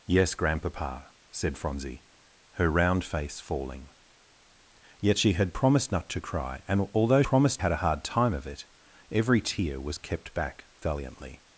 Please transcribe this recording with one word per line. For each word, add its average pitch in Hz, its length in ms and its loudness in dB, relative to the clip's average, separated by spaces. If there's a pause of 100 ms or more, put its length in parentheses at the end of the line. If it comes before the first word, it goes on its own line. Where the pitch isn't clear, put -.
"Yes, 90 300 4
Grandpapa," 78 720 -4 (240)
said 73 260 -4
Phronsie, 67 460 -6 (480)
her 87 180 2
round 87 340 4
face 73 360 -6
falling. 67 500 -8 (1080)
Yet 101 180 4
she 104 160 4
had 90 200 0
promised 135 380 2
not 87 180 -4
to - 120 -6
cry, 67 460 -6
and, 98 260 2
although 117 300 4
promised 131 380 2
had 92 140 0
a 80 80 0
hard 78 240 0
time 117 320 0
of 69 120 -6
it, 69 200 -12 (460)
every 113 280 4
tear 73 400 -4
was 71 180 -8
kept - 360 -8
back 76 320 -6 (160)
valiantly. 69 600 -6 (140)